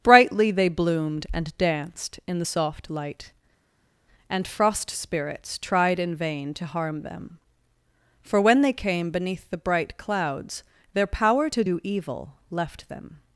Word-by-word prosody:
Brightly 245 -3 +9
they 190 -2 +3
bloomed 160 -3 -1
and 165 -1 -5
danced 165 -2 -2
in 180 -1 -3
the 170 - -2
soft 155 -2 -2
light, 150 -2 -9 1.0
and 190 0 -2
Frost 210 0 +1
Spirits 150 -4 -5
tried 180 -1 +2
in 175 -1 -2
vain 150 -3 -4
to 175 - -7
harm 155 -1 -4
them, 170 - -13 0.8
for 205 -2 +2
when 230 +6 +8
they 270 -2 +4
came 175 -7 -2
beneath 180 -1 -4
the 185 - -5
bright 175 0 -1
clouds 180 -9 -4 0.3
their 200 0 +2
power 245 +11 +3
to 235 -7 +1
do 180 -5 0
evil 195 -7 -6
left 170 -3 -6
them. 160 - -15
175 Hz, 150 wpm, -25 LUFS, 160-200 Hz, 1.0 s, Brightly